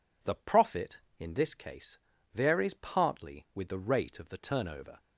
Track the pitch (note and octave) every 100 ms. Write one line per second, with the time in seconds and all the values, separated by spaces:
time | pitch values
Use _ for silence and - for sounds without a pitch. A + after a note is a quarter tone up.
0 | _ _ - G2 - G#3+ A3 - - -
1 | _ _ E2 E2+ D3+ - - C2 - -
2 | _ _ _ G2 C#3 E3+ G3 - - F#3+
3 | D#3+ - D2 C#2+ - G2 F#2 F#2+ F#2+ C3
4 | C2+ - F2 F#2+ - C#3 F2+ D2 - -
5 | _